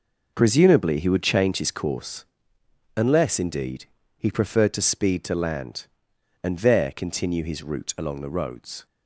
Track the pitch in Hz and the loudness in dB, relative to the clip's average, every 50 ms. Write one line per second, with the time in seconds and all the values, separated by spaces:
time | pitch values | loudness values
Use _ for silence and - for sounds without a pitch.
0 | _ _ _ _ _ _ _ - 117 110 104 147 175 190 170 120 - 82 76 73 | _ _ _ _ _ _ _ 2 2 4 6 6 8 8 8 6 4 0 -2 0
1 | 85 92 92 92 - - - 101 95 95 92 - 78 - _ - - 78 67 60 | 2 2 2 2 0 2 2 2 2 2 -2 -4 -6 -6 _ -4 -4 -4 -4 -4
2 | - - - - - _ _ _ _ _ _ _ _ _ _ _ _ _ _ 110 | -8 -14 -16 -16 -18 _ _ _ _ _ _ _ _ _ _ _ _ _ _ 0
3 | 110 123 147 160 165 104 - - 90 87 80 71 65 64 64 64 - _ _ _ | 2 4 4 4 2 2 0 -4 -4 -4 -4 -6 -6 -6 -8 -12 -14 _ _ _
4 | _ _ _ _ - 107 - - 104 - - 113 107 101 - 107 98 - - _ | _ _ _ _ -4 -2 0 0 -2 0 2 2 2 2 2 -2 -2 -2 -2 _
5 | 104 98 90 87 - - 90 87 85 82 80 69 65 60 - - - _ _ _ | 0 0 0 -2 -2 -4 -4 -2 -2 -2 -4 -6 -8 -10 -12 -16 -18 _ _ _
6 | _ _ _ _ _ _ _ _ - 92 90 85 101 123 120 95 73 67 - - | _ _ _ _ _ _ _ _ -6 -6 -4 2 4 4 4 4 2 -2 -6 -8
7 | 95 85 - - 92 90 87 85 80 82 78 71 76 73 76 60 - - - - | -8 -8 -6 -4 -4 -2 -2 -2 -2 -4 -8 -8 -6 -6 -6 -6 -6 -8 -6 -6
8 | 80 76 71 69 71 71 76 90 76 64 62 58 _ - - - - _ _ _ | -6 -6 -6 -6 -8 -6 -4 -4 -4 -6 -8 -12 _ -18 -18 -18 -18 _ _ _
9 | _ | _